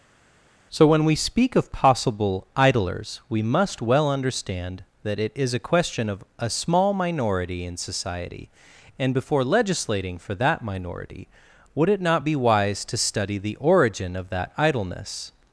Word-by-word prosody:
So 160 - +7
when 155 0 +5
we 155 0 +4
speak 240 - +1
of 180 - +2
possible 105 -7 +2
idlers, 115 -6 +2
we 110 -1 -2
must 185 - 0
well 135 +6 +3
understand 100 -9 -4 0.2
that 105 -1 -4
it 110 0 -2
is 135 -3 -2
a 125 - -1
question 160 -6 0
of 100 -2 -6 0.2
a 120 - -3
small 180 - +2
minority 105 - -2
in 90 0 -10
society; 90 0 -7 0.5
and 130 -1 0
before 135 +2 0
legislating 125 - 0
for 85 - -9
that - - +1
minority, 95 -5 -10 0.5
would 155 +4 +2
it 205 -1 +3
not 165 -4 +2
be 155 0 0
wise 105 -5 +2
to 120 +2 -6
study 100 0 0
the 105 +2 -6
origin 115 - +3
of 95 0 -8
that 90 -1 -5
idleness? 90 - -2
115 Hz, 155 wpm, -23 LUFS, 95-150 Hz, 0.5 s, So